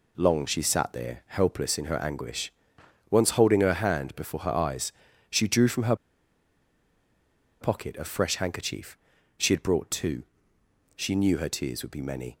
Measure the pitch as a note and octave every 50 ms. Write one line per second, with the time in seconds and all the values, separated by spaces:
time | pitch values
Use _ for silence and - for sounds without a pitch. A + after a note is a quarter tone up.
0 | _ _ _ - F2 F2+ E2 D2+ C#2+ - - D#2+ D#2 - - F2 - - - A#1+
1 | A#1+ A#1+ A#1+ - _ _ - - F#2+ F2 - - C#2 B1+ - - D2 D2 D#2+ C2+
2 | - D2+ D2 C2+ B1+ A#1+ A#1+ - - - _ _ _ _ _ - - - _ _
3 | _ _ G2+ A2+ A2+ - - - A2+ G#2+ G#2+ G2 G2 F#2 F2 - A2 G2+ E2+ D2
4 | C2+ C2+ - - D#2+ - - - - F#2 A#1 D#2+ E2 D2 C2 B1+ - - _ _
5 | _ _ _ _ _ _ - - A2+ G2 - A#2+ A#2+ A#2+ - C3 A2 A#2 A#2+ -
6 | _ _ _ _ _ _ _ _ _ _ _ _ _ _ _ _ _ _ _ _
7 | _ _ _ _ _ _ _ _ _ _ _ _ - - G#2+ - - C#2+ - -
8 | D#2+ - - - G2 F2 - - F#2+ F2+ - F2+ - - - G2+ G2+ - - _
9 | _ _ _ _ _ _ _ _ - - G2 E2+ - F#2+ F2+ D#2 - _ - -
10 | - F2 C#2 B1 - _ _ _ _ _ _ _ _ _ _ _ _ _ _ -
11 | - - G2 G2 G2+ G2 E2+ D2 D#2+ D2 - - - C2 A#1+ - - B1+ - D2
12 | C2+ C2+ C#2 B1+ B1 B1 A#1 -